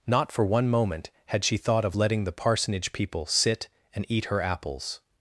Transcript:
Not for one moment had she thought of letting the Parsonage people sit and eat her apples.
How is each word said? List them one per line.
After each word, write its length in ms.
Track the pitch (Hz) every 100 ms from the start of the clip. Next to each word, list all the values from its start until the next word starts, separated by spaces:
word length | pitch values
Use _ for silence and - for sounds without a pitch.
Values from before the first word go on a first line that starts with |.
| -
Not 240 | 123 151
for 140 | -
one 220 | 101 113 123
moment 420 | 117 107 80 - _ -
had 160 | 104
she 140 | - 107
thought 280 | - 113
of 120 | 104
letting 300 | 101 104 110
the 60 | 92
Parsonage 640 | - 117 113 - 95 -
people 320 | - 101 85
sit 440 | 78 - 113 113 - _ _
and 100 | - 98
eat 180 | 113 -
her 140 | 101
apples. 600 | 90 87 78 67 - - _ _